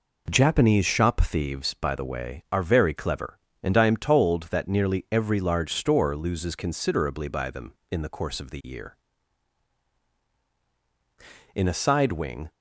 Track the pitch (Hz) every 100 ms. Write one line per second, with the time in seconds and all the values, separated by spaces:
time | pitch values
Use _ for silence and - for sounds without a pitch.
0 | _ _ - - 143 156 113 104 95 -
1 | 117 - - 82 71 69 - - 76 67
2 | 65 64 62 78 _ 98 85 123 87 73
3 | 92 71 - _ _ _ - 107 113 110
4 | - 151 90 85 - 87 82 101 98 95
5 | - 113 107 104 90 85 80 - - 151
6 | 76 76 85 85 87 - 90 78 - 156
7 | 73 71 73 67 65 64 57 _ _ 85
8 | 76 - 78 - 67 71 64 62 50 _
9 | _ _ _ _ _ _ _ _ _ _
10 | _ _ _ _ _ _ _ _ _ _
11 | _ _ - - _ - 90 87 - 143
12 | 135 80 73 60 80 _